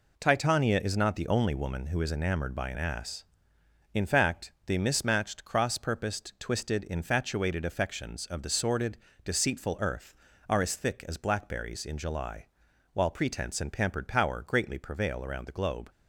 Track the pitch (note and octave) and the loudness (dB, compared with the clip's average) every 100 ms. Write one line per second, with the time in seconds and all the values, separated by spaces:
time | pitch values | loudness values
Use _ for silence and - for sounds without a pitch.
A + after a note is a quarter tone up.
0 | _ _ D3+ C#3 D3+ D#3 B2+ G2+ G2+ G2+ | _ _ 4 4 6 6 6 4 4 2
1 | G#2+ G2+ E2 A2+ G#2+ C#2 C#2 C2 C#2 E2+ | 2 2 2 4 4 2 -2 -2 -2 0
2 | D#2 D#2 E2+ F2+ C2+ C#2 C2 B1+ E2 A#1+ | 0 0 2 0 -2 -4 -6 -4 -4 -4
3 | - - _ _ _ _ _ _ _ G#2+ | -8 -12 _ _ _ _ _ _ _ -2
4 | G2 C#3+ F2+ E2 - _ - F#2 G#2+ - | 2 4 4 0 -12 _ 0 2 2 2
5 | A#2 G#2+ G#2+ - - A2+ A#2 - - A#2 | 2 0 -2 -10 -2 0 0 -2 -4 -2
6 | G#2+ - - _ - A#2+ - G#2+ - E2+ | -4 -6 -12 _ -4 -4 0 -2 0 -4
7 | - B2 - G#2 F#2+ E2 E2 - F#2+ - | 2 0 0 0 0 0 -4 -2 -2 -2
8 | A1+ A#1 - E2+ D2 - A#2 A#2+ A#2 - | -10 -10 -6 -6 -2 0 2 0 -2 -6
9 | - _ - - C3+ B2+ G2+ E2 G2 B1 | -20 _ -4 0 0 0 -2 0 -2 -2
10 | - _ - _ - G#2 F2+ - B2+ - | -10 _ -20 _ 0 2 2 0 -2 -4
11 | - E2 G2+ G#2 - A#1+ A#1 A1+ - D2+ | -8 -4 0 -2 -2 -8 -8 -8 -6 -4
12 | D#2+ D#2 B1 G#1+ - _ _ _ _ - | -4 -4 -6 -10 -16 _ _ _ _ 0
13 | F2 - C#3+ - A#1+ - C#2+ - G2 - | 0 2 -2 -2 -6 -4 -4 0 0 0
14 | C2 B2+ F2 A#1+ - B2 - C2+ - D2+ | -2 0 0 -2 0 0 2 -8 -8 -2
15 | G2+ B1 C2 C2+ B1 - F#2+ A#1+ A#1 _ | -2 -2 -6 -6 -6 -2 -2 -2 -10 _